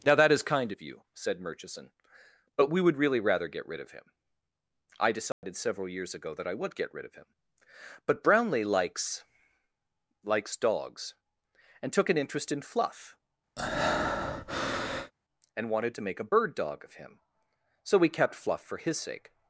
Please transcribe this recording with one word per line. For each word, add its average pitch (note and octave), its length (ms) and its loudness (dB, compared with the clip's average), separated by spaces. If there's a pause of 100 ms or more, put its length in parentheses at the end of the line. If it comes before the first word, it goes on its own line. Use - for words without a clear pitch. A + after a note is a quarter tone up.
"Now, D3 100 8
that D3+ 160 8
is C#3 120 4
kind C3 280 0
of F#2+ 120 -10
you," C2+ 220 -14 (100)
said F#2+ 280 -4
Murchison, E2 500 -12 (640)
"but C#3+ 160 4
we F#3 100 2
would E3+ 160 6
really C3+ 240 2
rather F2+ 280 2
get - 180 -8
rid D2+ 140 -8
of - 100 -14
him. - 220 -20 (880)
I A2+ 100 4
decided G#2+ 460 -8
several G2 320 -4
years F2+ 260 -8
ago D#2+ 200 -10
that F2+ 120 -8
I F2+ 80 -4
would F3+ 220 -8
get - 180 -6
rid C#2 100 -10
of - 100 -18
him, C#2+ 120 -20 (800)
but - 160 2
Brownlee F3+ 420 4
likes F#2+ 600 0 (1000)
likes G#2+ 320 0
dogs, F2 580 -2 (680)
and B2+ 120 -6
took G3 160 2
an E3 100 4
interest C#3 340 -4
in D3 80 -4
Fluff, - 560 -4 (2250)
and A2+ 160 -6
wanted A2 240 0
to - 80 -10
make F#2+ 160 -6
a G#2+ 120 -8
bird G#3 280 2
dog D2+ 300 -4
of - 100 -20
him, - 260 -20 (640)
so - 140 4
we E3+ 120 6
kept - 260 2
Fluff - 300 -4
for - 140 -10
his D#3+ 200 -4
sake. - 340 -10 (180)